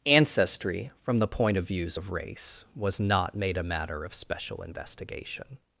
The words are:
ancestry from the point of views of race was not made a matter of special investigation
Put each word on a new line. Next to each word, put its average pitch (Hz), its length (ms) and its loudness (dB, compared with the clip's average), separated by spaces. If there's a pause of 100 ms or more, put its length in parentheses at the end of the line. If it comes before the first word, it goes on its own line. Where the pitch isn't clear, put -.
ancestry 113 800 4 (100)
from 120 200 0
the 107 80 4
point 107 300 2
of 90 100 -2
views 85 320 -2
of 92 140 -6
race - 520 -6 (100)
was 101 280 0
not 98 340 2
made 95 220 0
a 87 80 -2
matter 80 400 -4
of 92 100 -8
special - 480 -6
investigation - 960 -10 (240)